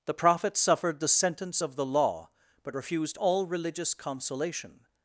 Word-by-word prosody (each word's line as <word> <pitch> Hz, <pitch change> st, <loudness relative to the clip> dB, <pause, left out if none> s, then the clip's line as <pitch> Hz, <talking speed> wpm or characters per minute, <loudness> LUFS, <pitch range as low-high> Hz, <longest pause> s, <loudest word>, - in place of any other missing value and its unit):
The 150 Hz, -, -3 dB
Prophet 170 Hz, +5 st, +3 dB
suffered 165 Hz, -4 st, +3 dB
the 155 Hz, -, -3 dB
sentence 180 Hz, +1 st, +3 dB
of 155 Hz, -6 st, -5 dB
the 140 Hz, -, -2 dB
law, 130 Hz, -, 0 dB, 0.3 s
but 140 Hz, -1 st, -10 dB
refused 155 Hz, +3 st, -4 dB
all 190 Hz, 0 st, +1 dB
religious 170 Hz, -2 st, -3 dB
consolation. 140 Hz, +3 st, -6 dB
165 Hz, 155 wpm, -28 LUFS, 140-175 Hz, 0.3 s, Prophet